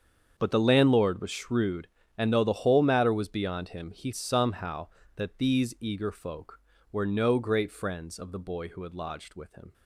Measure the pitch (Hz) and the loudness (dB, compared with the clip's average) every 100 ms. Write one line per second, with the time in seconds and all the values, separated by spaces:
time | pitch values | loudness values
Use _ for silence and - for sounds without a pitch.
0 | _ _ _ _ - 113 113 131 139 123 | _ _ _ _ 0 4 6 6 8 6
1 | 98 92 101 - - 120 104 87 - _ | 4 0 -8 -10 -2 0 0 -2 -10 _
2 | _ - 113 117 113 - 127 135 143 127 | _ -4 2 4 2 2 4 4 6 4
3 | 120 107 101 107 98 90 90 87 85 - | 4 2 -2 -4 -4 -4 -8 -10 -12 -10
4 | 131 - - 127 120 104 87 76 85 _ | -10 -8 -2 0 0 -2 -8 -8 -12 _
5 | _ - 101 _ 131 131 120 - 113 98 | _ -8 -8 _ 0 2 0 -4 -8 -4
6 | 104 - 90 78 - - _ _ _ 104 | -6 -6 -10 -10 -14 -20 _ _ _ -4
7 | 101 101 117 123 107 110 104 - 101 87 | -2 2 2 2 2 0 0 -6 -6 -6
8 | 82 - 90 95 90 87 85 90 87 87 | -10 -12 -10 -10 -8 -8 -8 -10 -12 -8
9 | 80 80 - 82 76 - 85 _ | -10 -10 -14 -16 -16 -18 -20 _